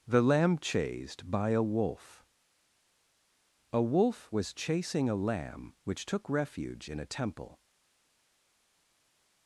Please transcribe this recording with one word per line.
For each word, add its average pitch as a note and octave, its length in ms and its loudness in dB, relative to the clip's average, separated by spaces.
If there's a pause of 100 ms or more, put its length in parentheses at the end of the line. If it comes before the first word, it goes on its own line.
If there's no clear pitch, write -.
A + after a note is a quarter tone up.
THE A#2+ 160 6
LAMB D#3 340 6
CHASED C2+ 720 -4
BY G#2 220 0
A A2+ 120 4
WOLF G#2+ 640 -2 (1500)
A A#2 120 2
Wolf F#3 480 2
was G#2 200 -2
chasing D#3+ 560 -2
a A2 80 2
Lamb, D#2 680 -4
which - 240 -6
took G3 200 -4
refuge D2+ 640 -6
in D2+ 140 -6
a C#2+ 40 -6
temple. - 540 -8 (1900)